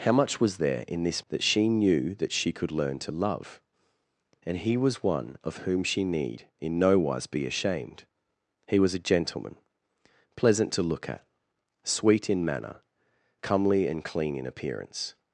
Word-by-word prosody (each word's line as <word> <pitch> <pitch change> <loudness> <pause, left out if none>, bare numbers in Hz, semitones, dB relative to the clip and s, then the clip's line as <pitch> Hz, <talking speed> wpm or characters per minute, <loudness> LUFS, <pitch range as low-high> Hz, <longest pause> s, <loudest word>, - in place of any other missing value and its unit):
How 115 - +3
much 135 0 +3
was 105 -5 +3
there - - 0
in 85 -1 -4
this 85 -1 -1
that - - -4
she 105 +1 +5
knew 105 -4 +3
that - - -4
she - - +1
could - - -5
learn 70 -3 -2
to - - -6
love? - - -4 0.9
And 85 +2 -3
he 115 +7 0
was 130 0 +1
one 80 -9 -1
of - - -6
whom 90 0 -1
she 100 +2 +1
need 85 -5 -3
in 80 +2 -4
no 95 +2 +6
wise 70 -7 -1
be 75 - -4
ashamed. 65 - -3 0.6
He 100 -3 +3
was 95 -1 +4
a - - -1
gentleman, 85 -2 -1 0.8
pleasant 110 -2 +4
to 95 - +1
look 85 -3 -3
at, - - -10 0.6
sweet 105 0 +3
in 90 -4 +1
manner, 70 -6 -4 0.7
comely 100 -1 +3
and 80 -1 -4
clean 75 -4 -3
in 65 - -8
appearance. 65 - -7
95 Hz, 170 wpm, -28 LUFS, 80-105 Hz, 0.9 s, no